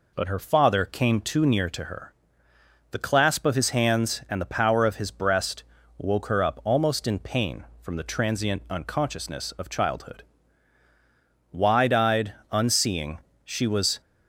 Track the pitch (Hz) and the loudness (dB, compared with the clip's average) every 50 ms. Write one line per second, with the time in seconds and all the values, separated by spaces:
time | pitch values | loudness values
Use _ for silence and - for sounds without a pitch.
0 | _ _ _ - - 90 98 95 - - - 151 147 123 101 98 92 - - - | _ _ _ -6 -4 -4 -4 -6 -2 2 4 6 6 6 4 2 -2 -2 -2 0
1 | 127 120 113 107 - - - 156 156 143 120 98 92 87 - - 80 - - - | 2 2 2 2 0 -2 0 2 4 4 4 2 0 -2 -4 -8 -10 -10 -10 -12
2 | - - _ _ _ _ _ _ _ _ _ _ _ _ _ _ _ _ - - | -14 -18 _ _ _ _ _ _ _ _ _ _ _ _ _ _ _ _ -8 -8
3 | - - - 135 143 156 151 - - 156 120 135 123 - - 123 117 117 113 113 | -4 2 4 4 4 4 2 2 0 0 2 2 0 2 2 2 2 4 4 2
4 | 113 113 - - - - 104 95 90 - - - 113 110 113 113 113 110 104 - | 2 -2 -4 -8 -6 -6 -4 -4 -4 -4 -2 2 2 4 4 4 2 2 0 -2
5 | 107 98 - - 95 98 95 95 - - - - - - _ _ _ _ - - | -8 -8 -6 -2 0 2 2 2 0 -2 -8 -12 -16 -20 _ _ _ _ -16 -8
6 | - 95 101 104 - - 110 98 92 80 - - - 107 120 147 160 156 139 - | -2 -2 -2 -2 0 -2 0 0 0 0 -2 -4 -2 0 0 2 2 0 -2 -2
7 | - 120 107 92 - - - 127 110 80 60 57 - - - - - - 85 80 | -2 -2 -4 -4 -4 -4 -2 -2 -2 -2 -6 -10 -14 -18 -20 -16 -10 -8 -8 -8
8 | 80 - - - 117 110 110 104 107 104 98 95 - - 95 87 80 - - 151 | -6 -6 -4 -2 -2 -2 -2 -2 -2 -2 -2 -4 -6 -8 -8 -8 -8 -4 -2 -2
9 | 151 143 - 82 - - 78 65 - - - - 92 - - - 104 80 64 - | -2 -2 -4 -10 -10 -10 -10 -10 -10 -10 -10 -12 -12 -8 -2 -2 -2 -2 -2 -6
10 | - - - - - _ _ _ _ _ _ _ _ _ _ _ _ _ _ _ | -12 -16 -18 -18 -20 _ _ _ _ _ _ _ _ _ _ _ _ _ _ _
11 | _ _ _ _ _ _ _ _ _ _ - 87 98 104 110 120 131 123 120 117 | _ _ _ _ _ _ _ _ _ _ -2 2 4 4 6 4 4 4 4 4
12 | 113 113 110 110 110 95 - - - _ - 107 110 120 117 - - 113 95 82 | 4 4 2 2 0 -4 -8 -16 -12 _ -2 0 2 2 2 0 0 0 -2 -4
13 | 76 73 82 - _ _ _ _ _ - - - 127 110 104 104 95 - - - | -6 -6 -10 -12 _ _ _ _ _ -12 -4 -2 0 0 0 0 0 -2 -4 -4
14 | _ _ _ _ _ | _ _ _ _ _